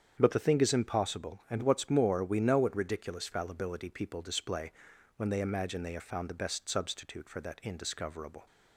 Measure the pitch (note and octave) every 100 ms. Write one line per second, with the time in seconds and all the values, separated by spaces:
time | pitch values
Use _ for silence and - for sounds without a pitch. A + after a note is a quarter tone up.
0 | _ - B2 - - D3 C3 B2+ A2+ A2
1 | G2+ G2 - G2 _ A2+ B2+ C3 - C#3+
2 | A2 F2+ F#2 G#2+ A2+ C3+ B2 G2+ F#2 G#2+
3 | - F2 - F#2+ F2 F2 F#2+ F2 F2+ -
4 | G2 F2 E2 - - F2 D#2+ - - -
5 | _ - G#2 G2+ G2 G2 F#2 F2+ F2 E2+
6 | - F2+ F2 E2+ F#2 - - G2 E2+ -
7 | - - - - E2 D#2+ - E2+ - -
8 | E2 D#2+ D2+ - - _ _